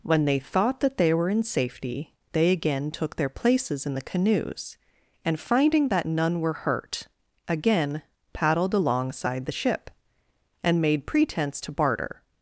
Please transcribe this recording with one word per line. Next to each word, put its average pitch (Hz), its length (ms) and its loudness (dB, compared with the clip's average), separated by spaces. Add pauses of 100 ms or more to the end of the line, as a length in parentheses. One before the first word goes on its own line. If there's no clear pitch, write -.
When 156 220 4
they 143 140 2
thought 214 400 0
that 269 180 2
they 160 160 4
were 170 160 2
in 214 140 0
safety 135 680 -4 (200)
they 165 180 4
again 151 400 -2
took - 260 -6
their 143 120 -2
places 240 560 0
in 135 80 -4
the 135 80 -4
canoes, - 760 -2 (480)
and 160 140 0
finding 285 500 2
that 180 180 0
none 165 360 0
were 160 120 0
hurt, - 560 -6 (400)
again 156 560 0 (280)
paddled 170 440 0
alongside 131 680 -2
the 143 60 -4
ship, - 380 -2 (720)
and 170 180 2
made 151 280 2
pretense 170 540 0
to - 100 -8
barter. 139 500 -2 (200)